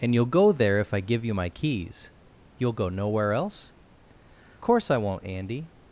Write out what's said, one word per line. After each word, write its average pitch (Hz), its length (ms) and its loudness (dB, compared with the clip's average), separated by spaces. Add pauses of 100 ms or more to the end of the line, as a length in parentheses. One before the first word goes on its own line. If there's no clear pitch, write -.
"And 120 140 2
you'll 120 100 4
go 180 260 4
there 107 280 4
if 104 160 -2
I 101 40 0
give 113 240 -2
you 113 100 -2
my 92 160 -2
keys 113 600 -6 (460)
you'll 120 160 -2
go 110 160 -2
nowhere 104 440 0
else?" 175 400 -4 (880)
"Course 233 300 2
I 139 80 4
won't, 98 260 -2
Andy!" 95 460 -8 (220)